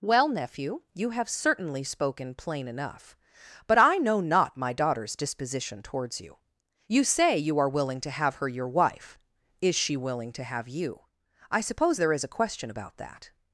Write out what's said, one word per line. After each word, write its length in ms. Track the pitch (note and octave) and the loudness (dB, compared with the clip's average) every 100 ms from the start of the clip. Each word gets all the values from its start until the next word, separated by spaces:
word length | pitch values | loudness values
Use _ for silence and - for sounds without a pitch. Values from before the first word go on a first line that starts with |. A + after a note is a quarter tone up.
"Well, 260 | G3 A#3 D4+ | 4 4 4
nephew; 540 | G#3+ B2 - C#3 D4 _ | 0 -4 -6 -6 -6 _
you 160 | E3+ A#3 | -6 -4
have 180 | A#3 A#3 | -2 -4
certainly 540 | - D4+ - F3 C3+ | 0 0 0 -2 -4
spoken 500 | C3+ - C#3 - B2+ | -6 -2 -2 -2 -10
plain 340 | B2+ - D3 B2+ | -10 -8 -6 -6
enough. 480 | A#2+ C#3 - - _ _ _ - - - | -8 -8 -10 -20 _ _ _ -20 -20 4
But 100 | A3+ | 8
I 200 | C4 F#4+ | 8 6
know 220 | A#3+ G#3+ | 2 2
not 380 | E3 F3 E3 - | 4 4 4 -2
my 160 | B2+ | -4
daughter's 420 | B2 D3+ B2 G#2+ | 0 0 0 -4
disposition 680 | - C#3+ - C3 C3 - G#2 | -6 -6 -6 -6 -6 -6 -12
towards 360 | - C3+ B2 - | -8 -6 -6 -8
you. 180 | F2+ - _ _ _ _ _ | -12 -20 _ _ _ _ _
You 160 | A#3+ | 2
say 340 | C4+ - E4+ F#3+ | 4 4 4 4
you 220 | D3+ D3 | 2 2
are 100 | C#3 | 2
willing 320 | C#3+ C3+ C3 | 2 0 -4
to 80 | D3 | -6
have 260 | C3 D3 | 0 0
her 140 | - C3+ | 0 -6
your 180 | B2 B2+ | -4 -2
wife. 520 | C#3+ D#3+ - - - _ _ _ _ | 2 2 2 -20 -20 _ _ _ _
Is 140 | F#3 | 0
she 200 | E3+ - | 0 -2
willing 380 | C#3+ C3 B2 A#2 | -2 -2 -6 -8
to 100 | A#2+ | -10
have 240 | B2 B2 A#2+ | -8 -6 -6
you? 340 | C#3+ D#3 - _ _ _ _ - | -6 -6 -6 _ _ _ _ -4
I 100 | A3 | -4
suppose 380 | - - E4+ C#4 | -4 0 2 4
there 160 | D#3+ | 2
is 100 | D3 | 2
a 60 | C3+ | -2
question 400 | - A3+ - A#2+ | -2 -2 -2 -10
about 280 | G#2 F#2+ - | -10 -12 -12
that?" 340 | - - - _ _ | -14 -14 -20 _ _